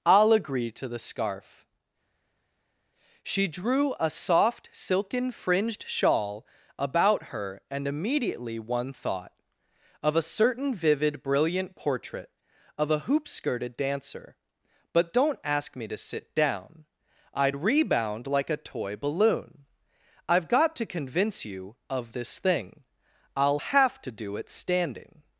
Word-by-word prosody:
"I'll 215 +3 +8
agree 135 - 0
to 130 +4 -6
the 120 -1 -6
scarf" 110 -4 -4 1.6
she 195 -1 +2
drew 255 - +1
a 160 - +2
soft, 180 +8 +3
silken, 230 +7 0
fringed 210 +4 -1
shawl 105 +3 +1 0.3
about 170 +10 +3
her 95 -1 -7
and 140 0 -4
immediately 145 - -2
one 120 +4 -3
thought 95 -8 -5 0.7
of 150 +1 +3
a 165 - +4
certain 245 - +2
vivid, 150 - +1
brilliant 165 +7 0
portrait 135 -4 -4 0.5
of 150 +1 +1
a 150 - +2
hoop 300 0 +2
skirted 125 - -2
dancer 140 +1 -4 0.6
"but 170 0 +3
don't 280 +3 +2
ask 145 0 -1
me 115 -4 -8
to - - -5
sit - - -2
down. 155 - -1 0.5
I'd 140 0 +1
rebound 140 - +1
like 140 +2 0
a 150 - -2
toy 105 -4 -6
balloon. 150 - 0 0.6
I've 175 -1 +3
got 320 +6 +4
to 230 -3 0
convince 180 +5 0
you 95 +2 -10
of 125 -4 -4
this 120 -1 -1
thing. 170 - -1 0.5
I'll 140 +1 +2
have 265 - +3
to - - -5
do 105 -2 -7
it - - -6
standing." 175 -4 -2
150 Hz, 130 wpm, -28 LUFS, 125-195 Hz, 1.6 s, I'll